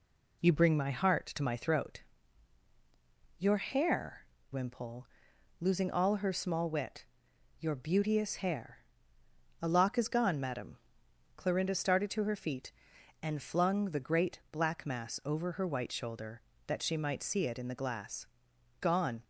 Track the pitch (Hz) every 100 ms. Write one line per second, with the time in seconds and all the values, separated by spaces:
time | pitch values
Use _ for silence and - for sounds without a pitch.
0 | _ _ _ _ 170 156 170 151 139 127
1 | 190 175 - - 139 120 - 151 - -
2 | - _ _ _ _ _ _ _ _ _
3 | _ _ - - 190 208 - 269 339 160
4 | 76 - - _ _ 131 123 - 120 120
5 | 123 - _ _ - _ 180 185 185 -
6 | 190 208 196 185 180 165 170 151 123 -
7 | - _ _ _ - - 160 139 143 190
8 | 202 214 208 - 185 135 - - _ _
9 | _ - - - - - 170 175 196 -
10 | 214 240 226 151 135 120 - - _ _
11 | _ _ _ - 185 180 185 190 - 185
12 | 202 - 208 214 - 131 - _ - -
13 | - _ 160 151 - 170 180 202 202 147
14 | 127 165 180 - _ 151 160 160 147 123
15 | 117 - - 156 175 175 185 135 123 -
16 | 117 110 110 113 _ _ - 147 - 160
17 | 151 139 - 202 139 117 123 123 131 113
18 | 98 - - _ _ _ _ _ 175 175
19 | 151 117